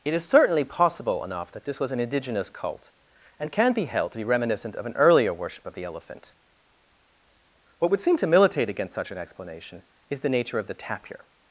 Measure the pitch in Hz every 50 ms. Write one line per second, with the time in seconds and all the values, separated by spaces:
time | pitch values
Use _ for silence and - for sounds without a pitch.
0 | _ 147 156 170 165 - - 302 311 208 170 151 135 - - - 175 165 - -
1 | 127 117 95 87 - 92 92 87 87 - - 110 _ 143 139 - 143 123 131 120
2 | 120 120 135 139 131 131 117 101 92 - - - - 85 71 - - - _ _
3 | _ _ _ _ _ - _ _ 151 160 - 208 233 254 240 240 175 117 107 101
4 | 85 87 - 113 107 110 123 120 120 113 110 101 - 110 101 - 101 120 117 -
5 | 143 165 170 143 117 98 87 85 90 85 - - _ 92 80 95 90 87 80 82
6 | - - - 69 - - _ _ _ _ _ _ _ _ _ _ _ _ _ _
7 | _ _ _ _ _ _ _ _ _ _ _ _ _ _ _ _ 170 175 196 196
8 | - 339 349 - 196 165 165 185 202 185 - 151 120 101 98 - 98 90 - 104
9 | 92 - 98 92 85 - - - 92 87 80 82 - - - 85 _ _ _ _
10 | _ _ 143 131 - 139 131 123 117 - - 113 101 101 95 - - - 110 -
11 | - - - - - _ _ _ _ _